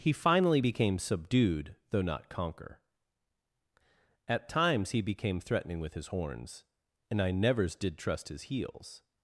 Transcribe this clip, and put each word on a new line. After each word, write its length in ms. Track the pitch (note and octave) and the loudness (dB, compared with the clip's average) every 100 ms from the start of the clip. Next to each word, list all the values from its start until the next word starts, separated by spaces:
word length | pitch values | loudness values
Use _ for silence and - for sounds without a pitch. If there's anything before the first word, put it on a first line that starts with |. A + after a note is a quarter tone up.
He 120 | D#3+ | 0
finally 480 | C#3+ E3+ F3+ F3+ D3 | 2 4 4 4 4
became 380 | B2 - A2 | 2 2 2
subdued, 800 | F#2 - F#2+ D#2 B2+ G#2+ D#2 D2 - _ | 2 -2 -4 2 4 4 2 -4 -16 _
though 140 | G#2 | 0
not 260 | F2+ C#2 - | 0 -4 -6
conquer. 540 | - E2+ - - - _ _ _ _ _ _ _ _ _ _ _ _ _ _ - | -6 -6 -8 -16 -18 _ _ _ _ _ _ _ _ _ _ _ _ _ _ -4
At 200 | A#2 - | -4 -2
times 440 | D#3 E3+ B2+ F#2+ | 0 2 2 0
he 100 | A#2 | -2
became 400 | G2+ G2+ G#2+ F2+ | -2 -2 -2 -2
threatening 380 | - A2 - E2+ | -2 -2 -2 -6
with 160 | D#2 | -6
his 140 | E2+ D2+ | -8 -6
horns, 580 | F#2+ D#2 A#1 A#1+ - _ _ _ _ _ | -4 -4 -6 -12 -16 _ _ _ _ _
and 140 | G#2 | 0
I 80 | F#2 | 2
nevers 460 | F#2 A2+ A#2+ F2 - | 2 2 4 0 0
did 200 | F#2+ D2+ | -4 -4
trust 300 | - D2+ - | -4 -4 -6
his 160 | D2 | -14
heels. 600 | - C3 E2+ - - - _ _ | -6 -6 -6 -10 -20 -20 _ _